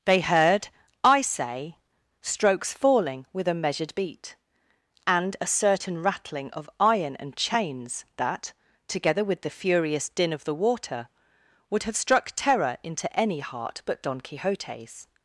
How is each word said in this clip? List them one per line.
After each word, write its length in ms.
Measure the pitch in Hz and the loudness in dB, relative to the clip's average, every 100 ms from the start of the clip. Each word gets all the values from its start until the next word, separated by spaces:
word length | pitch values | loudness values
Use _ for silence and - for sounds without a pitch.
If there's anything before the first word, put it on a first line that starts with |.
They 160 | - 190 | 4 2
heard, 500 | 151 170 160 202 - _ _ _ | 6 6 6 4 0 _ _ _
I 180 | 247 277 | 4 4
say, 560 | 262 - 123 123 151 - _ _ _ _ | 2 -4 -6 -6 -10 -14 _ _ _ _
strokes 520 | - - 208 190 - | -10 2 2 2 -4
falling 540 | - 269 254 156 131 131 | 0 4 4 2 -6 -8
with 160 | 190 180 | -4 -2
a 60 | |
measured 400 | 170 156 143 160 | 0 -2 -2 -4
beat, 420 | - 185 - - - _ _ _ _ _ _ - | -4 -6 -8 -18 -20 _ _ _ _ _ _ 0
and 300 | 175 185 - | 0 0 -4
a 60 | 175 | -4
certain 560 | - 208 196 - 170 | 2 2 2 -2 -2
rattling 480 | 180 - - 147 139 | -2 -4 -10 -10 -8
of 180 | 156 151 _ | -12 -14 _
iron 380 | 208 220 147 135 | 2 4 -2 -6
and 200 | 143 - | -10 -6
chains 680 | - 240 180 131 120 - - - | -2 0 -2 -6 -10 -12 -14 -4
that, 360 | 123 180 - _ _ _ - | -4 -2 -10 _ _ _ -8
together 360 | - 165 160 | 0 2 2
with 180 | 208 180 | 0 -2
the 80 | 151 | -4
furious 580 | - 185 175 156 151 - | -4 2 2 2 -2 -2
din 240 | - 170 | 0 0
of 120 | 151 | 0
the 100 | - | -4
water, 540 | 151 214 240 - 123 117 _ _ _ _ _ _ | 0 0 -2 -6 -10 -10 _ _ _ _ _ _
would 140 | 214 | -4
have 120 | - - | -2 -6
struck 360 | - 254 - - | 2 2 2 -4
terror 420 | 277 247 139 123 | 2 2 2 -2
into 300 | 165 160 - - | -8 -6 -4 0
any 220 | 220 156 | 0 -2
heart 420 | 131 123 113 - - | -8 -8 -8 -8 -6
but 160 | 123 | -4
Don 180 | 143 131 | -4 -6
Quixote's. 880 | - 143 190 196 - 117 113 - - _ | -10 -6 -4 -4 -8 -12 -14 -20 -20 _